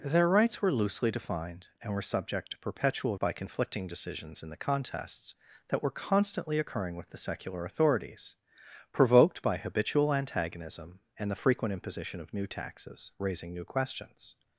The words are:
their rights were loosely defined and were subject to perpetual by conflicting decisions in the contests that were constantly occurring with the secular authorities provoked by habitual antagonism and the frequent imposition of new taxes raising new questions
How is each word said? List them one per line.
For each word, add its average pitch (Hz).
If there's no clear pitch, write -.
their 165
rights 202
were 190
loosely 113
defined 87
and 104
were 101
subject 98
to -
perpetual 110
by 87
conflicting 95
decisions 80
in 80
the 80
contests -
that -
were -
constantly 170
occurring 92
with 87
the -
secular 87
authorities -
provoked 123
by 95
habitual 147
antagonism 85
and 101
the -
frequent 120
imposition 90
of -
new 98
taxes -
raising 90
new 87
questions -